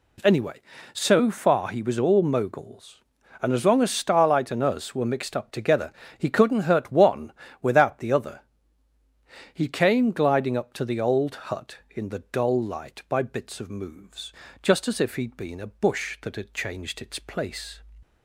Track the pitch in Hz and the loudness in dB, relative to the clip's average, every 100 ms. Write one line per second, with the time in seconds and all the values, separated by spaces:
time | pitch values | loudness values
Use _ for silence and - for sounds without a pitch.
0 | _ - 202 170 101 - _ - - - | _ 0 2 2 0 -10 _ -20 -16 -8
1 | - 190 240 - 180 127 87 113 110 117 | 2 4 4 2 2 2 0 -4 -4 0
2 | 139 202 165 131 98 - - - - - | 2 2 2 0 -2 -8 -16 -20 -20 -20
3 | _ _ _ - 127 127 180 254 233 - | _ _ _ -6 -2 2 2 2 0 -2
4 | - 170 160 143 131 120 135 85 - 131 | 0 4 4 2 0 -2 -2 -2 -8 -4
5 | 120 131 - 131 - - 110 147 80 - | -4 -4 -6 -8 -8 -4 0 2 0 -12
6 | - - 151 - 226 240 160 165 - 135 | -20 -6 -2 2 2 2 2 0 2 6
7 | 196 - 78 _ - - 127 131 135 - | 6 4 -12 _ -20 -6 2 4 4 0
8 | 117 139 - - _ _ _ _ _ _ | -2 -2 -2 -16 _ _ _ _ _ _
9 | _ _ _ - - - 151 - 175 240 | _ _ _ -20 -20 -6 -4 2 4 4
10 | 240 175 147 139 131 123 - - 123 117 | 2 4 4 4 2 -4 -6 -8 -4 0
11 | 117 131 143 - - - - - _ - | 2 2 0 -6 -8 -8 -10 -20 _ -10
12 | 104 98 - 127 120 127 110 80 76 - | -8 -10 -6 -2 0 0 -2 -8 -12 -20
13 | - 131 131 113 - - 98 101 92 78 | -4 -2 -2 -8 -12 -16 -12 -10 -10 -12
14 | - - - - - - - 180 - - | -20 -18 -18 -18 -20 -4 2 2 2 -2
15 | 135 - 123 - 85 90 107 _ 208 - | -4 -4 -8 -8 -12 -12 -14 _ 0 0
16 | - - 110 107 98 - 101 92 87 - | -10 -10 -10 -10 -10 -10 -8 -10 -10 -12
17 | - - - - 104 - - - - - | -14 -14 -10 -8 -8 -10 -14 -18 -20 -20
18 | - _ | -20 _